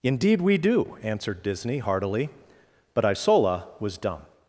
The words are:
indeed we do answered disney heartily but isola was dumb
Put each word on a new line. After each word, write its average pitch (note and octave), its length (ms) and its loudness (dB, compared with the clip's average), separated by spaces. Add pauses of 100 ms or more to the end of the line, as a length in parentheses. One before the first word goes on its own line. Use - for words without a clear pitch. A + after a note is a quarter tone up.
indeed F3 380 2
we G3 160 4
do G3+ 460 0
answered G#2+ 400 -6
disney G2+ 340 -4
heartily G#2 540 -2 (640)
but A#2 100 2
isola G2+ 640 2 (120)
was G2+ 180 -6
dumb E2 240 -6 (260)